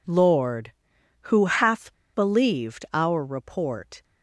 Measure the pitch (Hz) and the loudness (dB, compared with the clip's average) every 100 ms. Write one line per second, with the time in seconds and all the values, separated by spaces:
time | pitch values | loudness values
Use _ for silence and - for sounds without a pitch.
0 | - 175 180 156 123 117 113 _ _ _ | 0 4 4 4 0 -6 -10 _ _ _
1 | _ _ - 214 190 - 233 226 - _ | _ _ 0 2 2 2 0 -2 -10 _
2 | _ - 202 208 262 143 113 - - 156 | _ -2 0 2 2 0 -6 -10 -6 -2
3 | 165 170 135 135 - - 156 110 - - | 0 -2 -4 -10 -8 -6 -6 -6 -12 -20
4 | _ _ | _ _